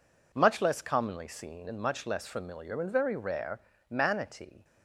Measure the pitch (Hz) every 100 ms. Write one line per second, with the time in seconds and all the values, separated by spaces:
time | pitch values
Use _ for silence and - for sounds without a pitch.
0 | _ _ _ 127 196 - 175 147 - 131
1 | 113 87 82 - 82 85 90 110 117 139
2 | - 95 - 107 90 85 82 120 180 254
3 | 269 180 98 80 67 104 _ _ _ 123
4 | 151 208 120 - 87 - - _